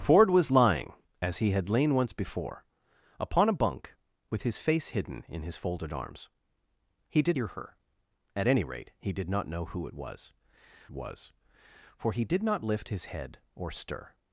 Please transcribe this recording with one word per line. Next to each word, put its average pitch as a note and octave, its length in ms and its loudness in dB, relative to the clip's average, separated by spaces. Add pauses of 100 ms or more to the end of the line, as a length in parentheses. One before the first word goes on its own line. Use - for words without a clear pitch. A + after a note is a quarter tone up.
Ford F#3+ 300 8
was F3+ 180 6
lying A#2+ 440 6 (280)
as F2+ 160 -2
he G#2+ 140 2
had F#2+ 180 0
lain C#3 240 2
once B2+ 180 2
before, - 540 -6 (540)
upon - 280 2
a A3 60 2
bunk, G#2 400 -2 (380)
with G#2+ 100 -2
his A#2 160 0
face D#3+ 320 0
hidden D2 400 -4
in D#2 140 -6
his D#2+ 140 -6
folded E2 360 -6
arms. - 340 -10 (800)
He D3+ 140 2
did D#3+ 160 0
hear B2 160 -2
her - 300 -12 (580)
at G2+ 120 2
any A#2+ 180 4
rate B1 340 -10
he G2 140 -4
did F2 160 -4
not G2+ 180 -2
know E2+ 160 -4
who D#2+ 240 -6
it - 60 -12
was C2+ 400 -12 (580)
was, A#1+ 420 -12 (640)
for A2+ 160 -2
he A2+ 120 0
did F#3+ 180 0
not G#3+ 220 -2
lift A2 240 0
his F#2+ 180 -4
head C2+ 320 -10 (160)
or F2 160 -6
stir. - 440 -8 (180)